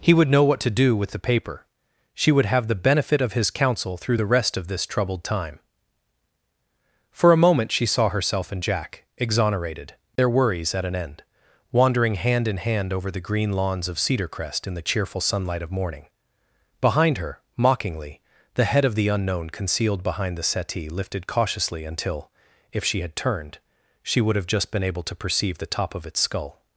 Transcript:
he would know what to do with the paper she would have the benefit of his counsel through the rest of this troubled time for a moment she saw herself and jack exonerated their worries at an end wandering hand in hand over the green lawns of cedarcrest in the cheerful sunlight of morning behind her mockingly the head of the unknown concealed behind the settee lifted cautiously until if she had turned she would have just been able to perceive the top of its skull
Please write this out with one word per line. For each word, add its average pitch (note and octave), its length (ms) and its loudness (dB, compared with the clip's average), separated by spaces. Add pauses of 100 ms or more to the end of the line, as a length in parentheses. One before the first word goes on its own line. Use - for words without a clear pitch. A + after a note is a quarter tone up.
he E3+ 120 8
would D#3+ 160 4
know C#3+ 120 6
what C#3+ 200 4
to A#2+ 80 0
do A#2+ 260 4
with G2+ 160 -2
the G2 80 -6
paper A#2 460 -2 (480)
she - 180 2
would C#3 140 4
have A2+ 220 0
the G2+ 160 -2
benefit C#3 360 2
of B2 140 0
his A2+ 180 0
counsel G#2+ 440 -2
through A#2 220 0
the G#2+ 160 0
rest B2 260 2
of F2 80 -6
this F2+ 220 -6
troubled F#2+ 340 -2
time E2+ 380 -6 (1500)
for E3+ 200 6
a E3 120 6
moment D#3 260 4
she - 160 0
saw A2+ 240 2
herself F#2 420 -2
and F#2 120 -6
jack F2 400 -6 (140)
exonerated G2+ 760 -2 (220)
their B2+ 120 4
worries A#2 460 2
at F#2 120 -2
an F2+ 100 -2
end D#2 260 -8 (500)
wandering A#2+ 440 4
hand A#2 320 0
in G2+ 100 -2
hand G2 340 -2
over F#2+ 200 -2
the F#2 80 -6
green G#2+ 320 0
lawns F#2+ 360 -2
of F2 120 -6
cedarcrest - 680 -4
in F#2 80 -6
the E2+ 80 -6
cheerful - 380 -2
sunlight F2+ 420 -2
of D#2 80 -8
morning F2 360 -4 (760)
behind B2+ 380 2
her D#2 200 -8 (180)
mockingly E2 640 0 (360)
the B2 80 4
head A2 200 2
of A2+ 120 0
the G#2 140 2
unknown F#2+ 400 -2
concealed G2+ 520 -2
behind F#2 340 -2
the E2 80 -6
settee E2+ 460 -4
lifted F#2 380 -6
cautiously F2+ 560 -2
until D#2 480 -6 (400)
if G#2+ 120 -4
she F#2 180 -2
had E2+ 140 -8
turned D#2+ 440 -6 (420)
she - 200 0
would G#2+ 120 2
have F#2+ 140 -2
just - 240 -2
been G2 120 -2
able F2+ 200 -4
to - 100 -8
perceive F#2 460 -4
the - 80 -6
top - 260 -4
of D#2+ 120 -8
its - 140 -6
skull - 440 -6 (120)